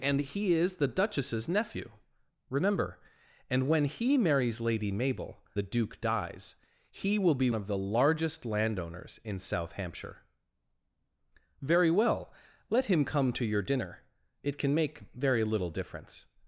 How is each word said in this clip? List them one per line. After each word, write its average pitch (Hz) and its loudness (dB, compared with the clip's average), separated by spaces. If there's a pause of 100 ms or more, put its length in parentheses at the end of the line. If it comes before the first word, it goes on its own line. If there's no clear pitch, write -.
And 139 0
he 190 0
is 175 2
the 143 0
Duchess's 135 -2
nephew, 190 -2 (580)
remember; 139 0 (520)
and 131 2
when 156 4
he 240 0
marries 139 2
Lady 113 0
Mabel, 113 -4 (100)
the 104 0
Duke 117 -2
dies, 95 -4 (360)
he 208 -2
will 175 4
be 123 2
of 104 -2
the 101 0
largest 139 0
landowners 98 -2
in 104 -4
South 90 -4
Hampshire." - -8 (1400)
"Very 165 4
well, 170 2 (380)
let 247 2
him 160 4
come 135 2
to - -2
your 107 2
dinner. 98 -4 (440)
It 139 -4
can 139 0
make 156 -2
very 123 2
little 104 0
difference." - -8 (220)